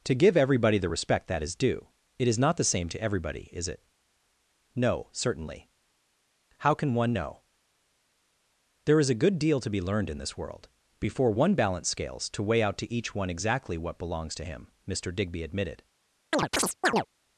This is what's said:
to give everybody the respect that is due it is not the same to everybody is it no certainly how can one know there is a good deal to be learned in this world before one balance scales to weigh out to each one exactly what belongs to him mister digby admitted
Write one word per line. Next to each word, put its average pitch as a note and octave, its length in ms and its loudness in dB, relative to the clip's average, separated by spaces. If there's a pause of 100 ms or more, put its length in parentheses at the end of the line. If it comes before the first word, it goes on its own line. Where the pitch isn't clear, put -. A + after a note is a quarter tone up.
to C#3 100 2
give F3 200 6
everybody B2+ 440 6
the F2+ 100 0
respect E2+ 400 -2
that E2 160 -2
is D#2 120 -6
due - 340 -2 (280)
it B2 100 2
is A2+ 120 2
not D3 160 4
the - 80 -2
same F2 240 0
to F2+ 140 -8
everybody G2 500 -4
is E2+ 160 -6
it - 160 -10 (920)
no A2 380 0
certainly D2+ 580 -6 (880)
how D3 140 4
can D3 200 0
one A#2 180 2
know E2+ 300 -4 (1400)
there D3+ 160 6
is C3+ 80 2
a A2+ 120 0
good F#3 160 4
deal D3 220 2
to A2+ 100 -6
be G2 120 0
learned F#2+ 280 0
in D2 80 -8
this C#2+ 200 -10
world - 320 -10 (320)
before A2+ 300 2
one C3 220 2
balance G2 360 0
scales B1+ 400 -8
to - 140 -6
weigh A2+ 180 2
out G2+ 160 0
to - 140 -8
each A#2 220 -4
one F#2+ 160 -2
exactly F#2+ 480 -2
what E2 220 -6
belongs E2 380 -6
to D#2 80 -10
him D#2 260 -12 (160)
mister F#2+ 240 -6
digby F2 320 -4
admitted E2 400 -6 (1600)